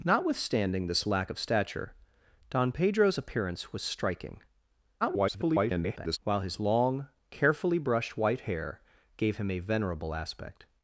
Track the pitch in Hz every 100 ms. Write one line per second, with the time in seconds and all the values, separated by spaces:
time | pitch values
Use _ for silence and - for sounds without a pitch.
0 | 170 226 359 277 - 120 98 92 87 87
1 | 104 95 92 - - 110 98 - - -
2 | - _ _ _ - 127 127 131 190 208
3 | 202 175 - 120 92 87 - - - -
4 | 101 87 - - _ _ _ _ _ _
5 | 226 370 98 - 165 156 107 87 85 -
6 | 82 - - 101 98 - 104 117 127 135
7 | 139 _ _ - 147 151 175 170 139 117
8 | - - 107 127 - 85 76 - _ _
9 | _ - 110 101 101 92 90 110 98 82
10 | 80 78 82 - - - - _